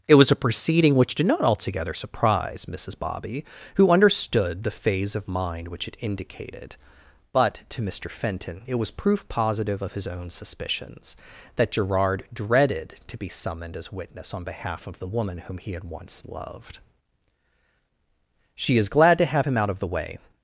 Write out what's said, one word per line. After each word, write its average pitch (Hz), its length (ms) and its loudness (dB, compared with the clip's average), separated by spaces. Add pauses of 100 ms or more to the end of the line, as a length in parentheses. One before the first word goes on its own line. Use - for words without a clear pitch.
It 151 80 10
was 139 160 10
a 135 40 6
proceeding 156 600 4
which 127 200 4
did 151 100 2
not 302 160 2
altogether 101 520 -2
surprise - 720 -2
Missus - 280 -6
Bobby, 95 500 -8 (300)
who 190 160 8
understood 113 720 4
the 113 80 -2
phase 101 440 -2
of 104 120 -6
mind 87 400 -4
which 87 200 -8
it - 120 -12
indicated; - 760 -10 (560)
but 120 380 2
to - 140 -6
Mister - 260 -6
Fenton 92 560 -6
it 127 100 -6
was 113 140 -2
proof - 400 0
positive 104 540 -2
of 92 100 -8
his 92 140 -4
own 90 240 -8
suspicions, - 840 -8 (400)
that 117 160 2
Gerard 95 600 0
dreaded 110 600 0 (100)
to - 120 -12
be 92 120 -8
summoned 85 480 -4
as 82 160 -10
witness 85 400 -10
on 92 100 -8
behalf 85 440 -10
of 92 100 -14
the 95 100 -10
woman 98 300 -4
whom 92 220 -10
he 98 140 -10
had 85 100 -10
once 82 420 -8
loved. - 540 -14 (1800)
"She - 240 2
is 107 100 2
glad 165 300 6
to 170 80 4
have 139 180 0
him 131 140 0
out 104 120 2
of 98 100 -6
the 98 80 -4
way 82 300 -6 (260)